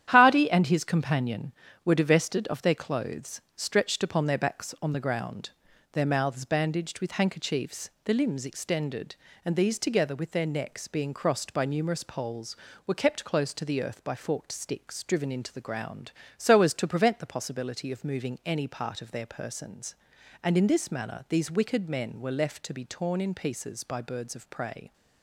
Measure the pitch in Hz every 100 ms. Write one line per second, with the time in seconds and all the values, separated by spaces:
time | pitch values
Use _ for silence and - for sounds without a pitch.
0 | - 247 254 285 294 180 147 170 - 170
1 | 139 143 123 110 - - - - 175 160
2 | 151 160 - 185 214 147 180 156 - 135
3 | - 76 - - _ - - 208 - -
4 | 185 170 147 139 139 - - - 156 143
5 | 135 117 - 98 - _ _ _ _ 156
6 | 143 139 139 131 131 151 156 165 165 -
7 | 180 - 190 165 - 143 123 - - _
8 | - 226 285 135 127 - - 165 147 -
9 | - - - - 175 165 202 226 - 208
10 | 147 139 165 175 160 147 127 - - 160
11 | 143 139 170 131 - 147 135 147 160 170
12 | - - 117 117 113 - - - - 185
13 | 294 302 - 160 143 - 151 139 123 -
14 | - 131 - 151 - - - - - -
15 | - 175 139 127 120 135 120 110 113 104
16 | - - - _ - 220 170 - 170 175
17 | 226 220 - 127 - 131 127 123 135 127
18 | 147 135 123 123 - 160 139 - 117 107
19 | 117 120 113 - 117 - - - - -
20 | _ _ - - 175 175 190 330 - 143
21 | 110 - - 165 156 175 214 247 170 139
22 | 113 117 131 135 151 - - 127 123 -
23 | 175 180 190 185 151 120 - - - 123
24 | 120 123 120 120 - - 117 - - _
25 | _ _